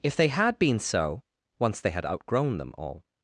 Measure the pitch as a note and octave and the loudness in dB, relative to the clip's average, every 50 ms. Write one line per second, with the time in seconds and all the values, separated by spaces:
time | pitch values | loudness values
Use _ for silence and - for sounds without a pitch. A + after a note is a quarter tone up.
0 | - D3 - - E3 D3+ C3 F#3 G#3+ A#3+ A#3 _ F#3 D3 A#2+ G#2+ - - - F2+ | -2 0 2 2 2 2 4 2 0 0 2 _ 2 2 2 2 0 0 0 0
1 | D#2+ D2+ D2+ B2+ _ _ _ _ _ _ _ _ A#2+ A2+ G2+ - - F#2+ E2 F2 | 0 0 -2 -6 _ _ _ _ _ _ _ _ 0 0 0 0 -2 -2 -2 -2
2 | - C#2+ F2+ - - - A#2 B2+ D3 C#3+ A2+ E2 C2+ B1+ - - D#2 C#2+ C#2+ E2 | -4 -4 -4 -6 -4 -2 0 0 2 0 -2 -4 -6 -8 -10 -10 -10 -10 -10 -12
3 | _ _ _ _ | _ _ _ _